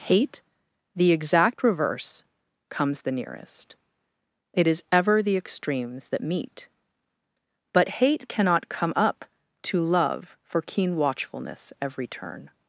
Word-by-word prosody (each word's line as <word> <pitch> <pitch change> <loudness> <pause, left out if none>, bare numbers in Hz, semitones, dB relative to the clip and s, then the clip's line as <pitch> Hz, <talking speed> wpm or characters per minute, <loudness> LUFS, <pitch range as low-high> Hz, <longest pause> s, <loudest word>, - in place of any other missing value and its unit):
Hate, 210 +10 +2 0.5
the 180 -1 +5
exact 170 +6 +4
reverse, 185 - 0 0.5
comes 140 -1 -2
the - - -2
nearest. 130 - -9 0.8
It 175 - +3
is 160 +1 +2
ever 210 +4 +5
the 200 -2 +1
extremes 130 -7 -5
that - - -4
meet. 180 - -5 1.0
But - - +5
hate 275 +5 +2
cannot 180 -5 +1
come - - -2
up - - +1 0.4
to 180 -3 0
love 175 +1 0
for 170 - -2
keen 180 0 -2
watchfulness 140 -4 -4
every 135 -3 -5
turn. - - -12
175 Hz, 125 wpm, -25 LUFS, 145-190 Hz, 1.0 s, the